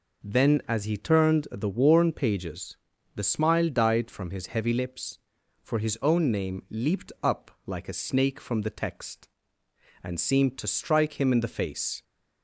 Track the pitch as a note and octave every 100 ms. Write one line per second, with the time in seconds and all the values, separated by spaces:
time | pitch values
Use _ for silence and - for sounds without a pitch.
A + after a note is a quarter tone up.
0 | _ _ G#2+ A#2+ C#3+ D3 - A2+ G#2 G#2
1 | - D#3+ D#3 D#3 D3 G#2 G2+ G2 C#3+ E3
2 | E3+ - B2 G2+ F2 D#2+ - - _ _
3 | _ - G#2 - D#3 E3 E3+ B2 A2+ A2+
4 | A2+ - F2+ F#2+ - A2+ A2+ A#2 B2+ -
5 | - - _ _ _ _ - A2+ A2 -
6 | D3 E3+ D#3 G2+ F#2+ F#2 - A2 B2 F#3
7 | - - C#3 - - _ - F2+ - F#2
8 | - C3 C3+ - - A2+ G#2 - F#2+ -
9 | - - - _ _ _ _ _ _ _
10 | F2+ F2 - C3+ C#3 C3 - - - D#3
11 | D#3 - C3+ B2 A2 - F2 - - -
12 | _ _ _ _